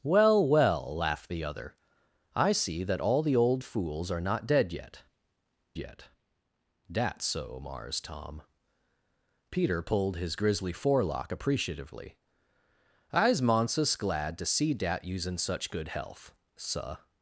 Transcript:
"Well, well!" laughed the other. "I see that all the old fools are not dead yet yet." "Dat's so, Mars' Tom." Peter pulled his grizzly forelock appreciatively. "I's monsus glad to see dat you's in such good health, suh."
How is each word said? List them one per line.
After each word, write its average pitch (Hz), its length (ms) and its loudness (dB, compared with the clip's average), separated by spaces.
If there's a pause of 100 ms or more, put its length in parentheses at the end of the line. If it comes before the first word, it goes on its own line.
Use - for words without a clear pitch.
"Well, 208 440 6
well!" 95 480 4
laughed 80 340 -2
the 82 140 -4
other. 73 320 -8 (600)
"I 160 160 4
see 87 320 -2
that 92 180 0
all 117 200 2
the 151 140 2
old 123 280 4
fools 87 460 -4
are 87 120 -2
not 101 260 -2
dead 123 260 2
yet - 300 -12 (760)
yet." - 320 -12 (800)
"Dat's 104 340 -2
so, 64 360 -6
Mars' 65 400 -8
Tom." 76 420 -12 (1080)
Peter 104 300 0
pulled 98 360 0
his 82 180 -4
grizzly 98 380 0
forelock 92 600 0
appreciatively. - 840 -6 (960)
"I's 196 300 4
monsus 117 540 2
glad 82 420 -2
to 87 80 -6
see 151 280 0
dat 90 300 -2
you's 90 220 -4
in 90 120 -4
such - 320 -4
good 78 180 -6
health, - 460 -10 (220)
suh." - 420 -8 (240)